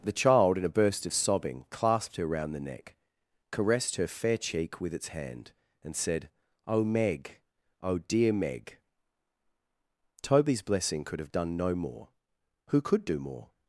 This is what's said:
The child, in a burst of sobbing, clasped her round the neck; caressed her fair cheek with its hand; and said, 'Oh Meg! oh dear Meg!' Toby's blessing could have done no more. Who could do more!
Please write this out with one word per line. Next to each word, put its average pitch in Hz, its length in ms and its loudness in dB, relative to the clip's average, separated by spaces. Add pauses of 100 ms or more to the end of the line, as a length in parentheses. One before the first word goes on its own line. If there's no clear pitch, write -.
The 104 80 -2
child, 101 460 6
in 92 80 -2
a 87 40 2
burst 101 360 4
of 87 80 -4
sobbing, 73 580 -2
clasped 113 460 0
her 87 100 -2
round 78 300 -4
the 69 140 -8
neck; - 260 -16 (540)
caressed 113 460 0
her 87 120 0
fair 113 300 -2
cheek - 420 -6
with 85 140 -4
its - 140 -8
hand; 64 440 -12 (300)
and 78 120 -10
said, 80 360 -4 (360)
'Oh 110 200 2
Meg! 107 560 -2 (400)
oh 92 160 -2
dear 113 340 2
Meg!' 73 460 -4 (1400)
Toby's 139 400 4
blessing 90 420 -2
could 78 160 -8
have 78 160 -10
done 85 220 -2
no 90 180 0
more. 65 320 -8 (600)
Who 143 120 2
could 208 240 0
do 76 160 -2
more! 65 300 -12 (180)